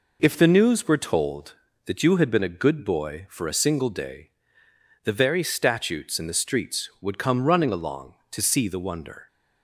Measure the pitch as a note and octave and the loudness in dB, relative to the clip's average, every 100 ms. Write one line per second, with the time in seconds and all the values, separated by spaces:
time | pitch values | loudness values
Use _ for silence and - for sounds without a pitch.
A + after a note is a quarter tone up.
0 | _ _ D#3 - E3 F#3 A#3 A3+ - D3+ | _ _ 2 6 6 8 6 2 0 0
1 | - E2+ C#2+ C#2+ D2+ _ _ _ - - | 2 0 0 -6 -14 _ _ _ -10 0
2 | D#3 F#3 C#3+ G#2+ F#2+ F2 C#3 D#3 G#2 D#2+ | 2 4 2 2 -2 2 0 2 -2 -2
3 | D2 D#2 G2 - E2 - D3 D3+ B2+ F2 | -4 -10 -14 -8 -6 -2 0 0 -4 -4
4 | C2+ C2+ D2+ _ _ _ _ _ _ _ | -10 -12 -20 _ _ _ _ _ _ _
5 | - G2+ C3 F3 D#3 - C3+ A#2 - D2+ | -6 2 2 2 -2 2 2 2 -4 -6
6 | - - D#2+ E2 - B2+ - - - _ | -6 -6 -4 -4 -2 -4 -2 -8 -10 _
7 | F#2+ G2+ C3 B2 C3+ F3 C#3 F#2 D#2+ C#2 | -8 -4 0 0 2 2 0 -2 -6 -8
8 | B1+ _ _ - - D3 G#2 F2+ F#2 E2+ | -14 _ _ -4 0 0 -2 -4 -6 -8
9 | D2 - - _ _ _ | -12 -18 -20 _ _ _